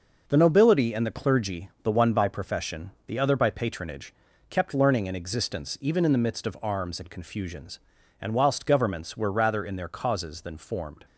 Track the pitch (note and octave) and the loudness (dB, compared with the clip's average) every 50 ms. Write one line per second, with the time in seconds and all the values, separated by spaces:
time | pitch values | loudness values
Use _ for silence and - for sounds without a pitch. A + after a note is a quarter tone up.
0 | _ _ _ _ _ _ C#3 D3 E3 E3+ D3 G3 A3 A#3+ G3+ C#3+ A#2+ A2+ G#2 A2 | _ _ _ _ _ _ 4 6 6 8 8 8 8 8 6 4 2 0 0 0
1 | A#2 A2 - - - C#3+ C3 B2+ G#2 G2 F2+ E2+ F#2 - _ _ _ A2 G#2+ A#2 | -2 -2 -4 -2 2 2 2 4 2 0 -6 -8 -10 -14 _ _ _ 0 4 4
2 | A#2 A#2 G#2+ A2+ G#2 G2 - - F#2+ - G#2+ E2+ - - E2+ D#2+ E2+ G2 - _ | 4 4 4 2 2 0 -2 -6 -6 -4 -4 -4 -4 -6 -10 -10 -10 -12 -16 _
3 | _ - A2+ A#2+ C#3 C3+ C#3 B2 B2+ A2 - - A#2 A2+ - - F#2 D#2+ C#2+ C#2 | _ -8 -4 -2 0 0 2 2 2 0 0 -2 -6 -6 -4 -6 -10 -10 -10 -12
4 | - - _ _ _ _ _ _ _ _ - F#3 F3+ - - C3+ C#3 C#3 C3 A#2 | -14 -18 _ _ _ _ _ _ _ _ -4 -4 -2 -2 0 2 4 4 4 2
5 | G2 F#2 F#2 F2+ E2+ F2+ G#2 B2 - - - E2+ C#2+ - - - C3 C#3+ D#3+ F3+ | 0 -2 -4 -6 -6 -6 -4 -4 -4 -4 -6 -8 -8 -10 -12 -6 -4 -2 0 2
6 | F3 D#3 C#3 B2 A#2 A#2 G#2+ - - A2 - - - G#2+ G2+ G2 F2+ F2+ F2 - | 2 4 4 2 2 0 -2 -4 -8 -8 -8 -4 -4 -4 -2 -2 -4 -6 -8 -10
7 | G2+ - - F#2+ E2+ - - G#2+ F#2+ E2+ F2 E2 F2+ F#2+ - - _ _ _ _ | -12 -12 -12 -12 -12 -8 -6 -6 -6 -6 -8 -10 -12 -14 -18 -18 _ _ _ _
8 | _ _ _ _ - G#2+ A2 B2 C3+ C#3+ B2+ - - - C#3+ C3+ B2 G#2 F2+ D#2+ | _ _ _ _ -8 -4 0 2 2 2 0 -2 2 2 2 4 4 0 -2 -4
9 | D#2+ - - A2+ A2 G2+ G2 A2+ A2 A2 G#2+ G#2+ F#2 G2 G2 F#2 F2 E2 - - | -8 -12 -6 -4 -4 -2 0 2 0 2 0 -2 -4 -4 -6 -6 -8 -10 -10 -4
10 | - B2 A2 F2+ F2 D#2 D2+ - _ E2+ D#2+ D#2+ - - A#2 F#2+ D#2+ D2+ D2 - | -2 -2 -2 -2 -4 -8 -12 -10 _ -10 -12 -12 -8 -6 -6 -6 -6 -8 -12 -16
11 | - _ _ | -20 _ _